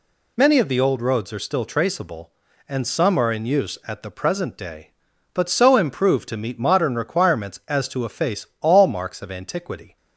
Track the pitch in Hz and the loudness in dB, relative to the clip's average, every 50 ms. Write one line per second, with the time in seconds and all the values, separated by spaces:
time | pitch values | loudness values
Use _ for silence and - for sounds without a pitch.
0 | _ _ _ _ _ _ _ - 262 302 302 277 196 135 131 123 131 135 135 117 | _ _ _ _ _ _ _ 4 4 6 6 4 4 2 2 2 4 2 2 0
1 | 117 127 131 117 98 - 110 101 - - - 131 113 - - 151 170 196 - - | 0 0 0 0 -2 -4 -10 -10 -6 -4 -4 -4 -4 -2 -2 0 0 0 -2 -6
2 | 104 85 85 80 85 _ _ _ _ _ _ _ _ - 139 135 123 - - - | -10 -10 -10 -12 -14 _ _ _ _ _ _ _ _ -6 -6 -4 -4 -4 0 2
3 | 170 202 190 147 120 113 113 107 110 120 143 147 104 92 - - - - 110 - | 2 2 4 2 0 0 -2 -2 -2 -2 0 -2 -2 -2 -8 -12 -10 -10 -10 -8
4 | - 107 - - - 156 190 202 190 127 95 - 104 85 80 78 80 _ _ _ | -10 -14 -10 -2 -2 -2 -2 -2 -6 -8 -6 -10 -10 -10 -10 -12 -18 _ _ _
5 | _ _ _ _ _ _ _ - 175 - - - 240 262 269 226 175 143 - - | _ _ _ _ _ _ _ -4 -4 -2 2 4 6 6 6 6 2 0 -2 0
6 | 190 196 156 117 - - 113 107 107 117 120 113 120 147 185 185 170 143 123 117 | 2 2 2 2 0 -6 -8 -6 -6 -8 -6 -2 0 2 2 2 2 0 -2 -4
7 | 110 - - 170 185 180 156 113 101 101 - - _ - 147 139 131 - - 131 | -6 -2 0 2 2 2 2 0 -2 -8 -10 -14 _ -4 -4 -2 -2 -2 -4 -6
8 | 120 113 - - 160 127 104 - - _ _ _ - 156 175 196 196 160 104 90 | -6 -6 -4 -4 -4 -4 -4 -6 -10 _ _ _ 0 4 6 6 6 4 2 -4
9 | 92 90 - - - 92 95 92 92 - - 131 - - 98 85 80 - _ _ | -6 -6 -8 -12 -10 -10 -10 -10 -10 -8 -10 -10 -8 -8 -10 -10 -10 -20 _ _
10 | _ _ _ | _ _ _